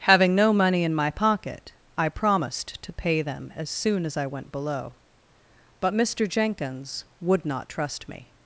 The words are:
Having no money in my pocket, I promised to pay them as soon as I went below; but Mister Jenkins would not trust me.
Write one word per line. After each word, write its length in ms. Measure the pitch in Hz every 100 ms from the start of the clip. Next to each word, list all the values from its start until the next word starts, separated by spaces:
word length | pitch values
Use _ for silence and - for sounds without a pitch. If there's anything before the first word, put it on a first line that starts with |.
Having 280 | - 190 185
no 180 | 185 220
money 320 | 208 185 180
in 120 | 170
my 160 | 156 147
pocket, 600 | - 214 214 135 - - - _
I 140 | - 160
promised 720 | - 214 196 143 - - -
to 100 | -
pay 300 | - 175 160
them 320 | 147 143 131
as 140 | 143 151
soon 340 | - 220 196
as 140 | 165 147
I 80 |
went 260 | 139 135 -
below; 440 | 139 147 139 131 - _ _ _ _ _ _ _ _
but 140 | 185
Mister 320 | 208 226 -
Jenkins 800 | 208 220 220 208 135 131 135 - - _
would 260 | 170 185
not 240 | 147 131 -
trust 400 | - 147 - -
me. 180 | 95 127 _